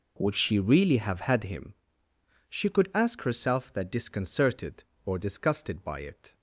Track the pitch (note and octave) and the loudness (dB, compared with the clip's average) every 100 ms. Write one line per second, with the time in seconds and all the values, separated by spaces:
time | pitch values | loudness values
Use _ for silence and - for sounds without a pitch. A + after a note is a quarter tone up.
0 | _ - G2+ - - G#2 F#2+ D3+ G3 B2+ | _ -4 -2 0 0 2 4 4 6 2
1 | G#2 F#2 - B2 G2+ D2+ - - _ _ | 0 -4 0 0 -2 -10 -12 -20 _ _
2 | _ _ _ _ _ - G#3 G3 F#3 G#3 | _ _ _ _ _ -4 2 2 2 2
3 | A#3 - C3 A#2 C3+ C3 - - F2+ A#2+ | 0 0 -2 0 0 0 -2 -6 -2 -2
4 | - G#2 F#2+ - C3+ - - - _ _ | -2 -4 -4 2 2 2 -10 -12 _ _
5 | - F#2 G2+ - D#3+ D3+ - E2 - C#2+ | -4 -2 -2 -2 -2 -2 -6 -8 -8 -8
6 | C#2+ - - _ | -10 -14 -20 _